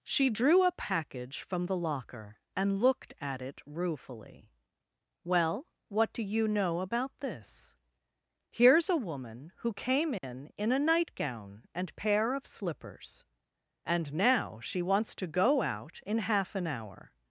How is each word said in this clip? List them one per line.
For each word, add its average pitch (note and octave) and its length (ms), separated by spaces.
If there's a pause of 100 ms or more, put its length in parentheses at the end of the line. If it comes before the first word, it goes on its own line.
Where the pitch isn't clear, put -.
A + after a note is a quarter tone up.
She - 260
drew C#4 340
a F4+ 80
package C#3 680
from F3+ 260
the F#3 100
locker C3 600 (180)
and G3 260
looked B3+ 400
at C3+ 200
it C3 240
ruefully. C3+ 840 (760)
"Well, F3 440 (220)
what G#3+ 220
do A#3 120
you G#3+ 240
know G3 320
about A#3 400
this? - 560 (760)
Here's C#4 400
a D#4+ 140
woman C3+ 540
who A#3 160
came C4+ 420
in C3 420
in G#3+ 140
a C4+ 80
nightgown C3+ 880 (100)
and F3+ 200
pair G#3+ 380
of C#4 140
slippers. - 760 (600)
And E3 260
now D#3+ 480
she - 220
wants G3 340
to F#3 120
go G3+ 340
out A#2+ 420
in G#3+ 140
half G3 380
an F#3 100
hour!" A2+ 480 (180)